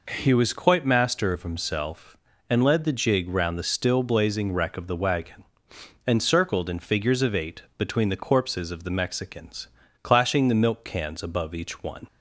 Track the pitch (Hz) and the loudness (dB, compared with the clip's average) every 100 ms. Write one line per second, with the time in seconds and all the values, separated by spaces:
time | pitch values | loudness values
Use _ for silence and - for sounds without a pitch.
0 | - - 139 123 120 - - 180 139 123 | -12 -2 4 4 2 2 2 4 4 4
1 | 123 - 98 87 87 85 - 78 76 82 | 2 0 0 0 -4 -6 -4 -4 -4 -8
2 | - _ _ _ _ 120 131 160 156 123 | -18 _ _ _ _ 2 4 4 0 0
3 | 113 98 87 90 85 85 - - 123 127 | 2 2 2 0 0 -2 -4 0 2 2
4 | 127 113 107 104 101 90 82 - 87 87 | 2 2 2 0 -2 0 -2 -4 -6 -2
5 | 95 87 80 - - _ _ - - _ | 0 -2 -4 -20 -20 _ _ -20 -20 _
6 | - 117 - 170 180 95 87 87 - 107 | 0 0 2 2 2 -2 -2 -6 -2 0
7 | 110 127 131 101 80 - - _ 98 - | 2 0 0 -2 -4 -12 -20 _ -4 0
8 | 107 95 - 131 127 - 85 85 90 92 | 0 -2 2 2 2 -8 -6 -8 -4 -2
9 | 90 - - - - - - _ _ _ | -4 -6 -12 -14 -16 -16 -18 _ _ _
10 | - 120 123 143 131 110 117 110 - 90 | 2 4 4 2 4 4 2 -2 -6 -6
11 | 78 78 85 87 80 85 82 - 82 - | -6 -8 -6 -4 -4 -6 -8 -8 -10 -10
12 | - _ | -18 _